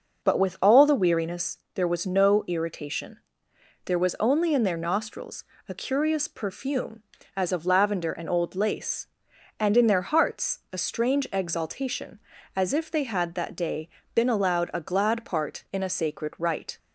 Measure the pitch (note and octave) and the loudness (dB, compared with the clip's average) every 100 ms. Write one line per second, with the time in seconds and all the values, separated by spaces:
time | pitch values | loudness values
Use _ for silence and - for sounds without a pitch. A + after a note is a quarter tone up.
0 | _ _ - D3+ F#3+ - G3+ A#3+ C#4+ C4+ | _ _ 0 2 0 2 6 8 8 4
1 | F3 E3 E3 F3 - - _ - F3+ E3+ | 4 2 -2 -6 -8 -10 _ -2 0 0
2 | F#3 F#3 G3 G#3 G3+ E3+ E3 - D3 - | 0 4 4 4 0 -4 -4 -6 -6 -6
3 | - - _ _ _ _ _ _ - F3 | -8 -16 _ _ _ _ _ _ -2 2
4 | F3+ - A3+ D4+ E4+ C#4+ G#3 E3+ E3+ G3 | 2 2 2 2 2 2 2 0 0 -2
5 | A3 - - - _ - - F#3 - C4+ | -4 -12 -12 -12 _ -20 -12 -10 -2 0
6 | D#4 D#4 - - G3+ - C4 C#4+ D#3+ - | 0 0 -4 -6 -6 -4 -4 -2 -4 -10
7 | _ _ - - F3+ F3 F3 F#3 G3+ G3 | _ _ -12 -4 -2 0 2 2 2 0
8 | E3 D#3 E3 F3 F3 F3+ G#3+ B2 - - | -2 -4 -2 0 0 -2 -2 -2 -6 -10
9 | - _ _ _ - _ G#3+ A3 A3+ F#3+ | -12 _ _ _ -20 _ 2 4 4 2
10 | F#3 D#4 C4+ - - - _ F#3 - - | 2 2 2 -2 -8 -8 _ -8 -6 -2
11 | A#3 C#4+ - F#3+ F3 E3+ D#3+ - C4+ - | 0 0 0 -4 -2 -4 -6 -4 -6 -6
12 | - - _ - - - F#3 C#4+ D#4 D#4 | -10 -16 _ -20 -8 -2 0 0 -2 -4
13 | B3+ G3+ E3+ F3+ E3 E3 E3 D3+ D#3+ - | -2 -2 -2 -4 -6 -4 -4 -4 -8 -18
14 | _ - B3 G#3+ F#3+ F3 F3 F3 - F#3 | _ 0 2 2 2 0 -2 -4 -2 0
15 | G#3 A3+ - E3 D3 - _ F#3+ F#3+ - | 2 0 -2 -4 -2 -8 _ -4 -4 -2
16 | D#3 D3+ D3+ - E3+ D#3 - - _ | -4 -2 -8 -2 -2 -2 -6 -16 _